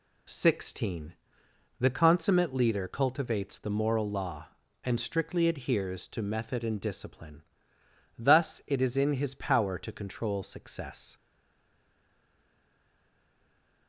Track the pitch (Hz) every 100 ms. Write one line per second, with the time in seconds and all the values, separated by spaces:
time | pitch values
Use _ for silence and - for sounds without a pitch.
0 | _ _ - - 170 160 - - 107 87
1 | 78 - _ _ _ _ _ _ 127 127
2 | 165 175 - 180 170 131 120 101 92 -
3 | 135 131 123 107 98 - 107 104 110 113
4 | 104 101 92 76 78 _ _ _ 127 120
5 | - 165 160 175 170 160 127 110 95 92
6 | - - 104 107 110 123 117 107 104 92
7 | - - 78 76 _ _ _ _ _ _
8 | _ - 117 156 165 - - 139 127 127
9 | 143 135 139 - - 131 98 90 - -
10 | 98 - 110 101 92 - - - 76 -
11 | - - _ _ _ _ _ _ _ _
12 | _ _ _ _ _ _ _ _ _ _
13 | _ _ _ _ _ _ _ _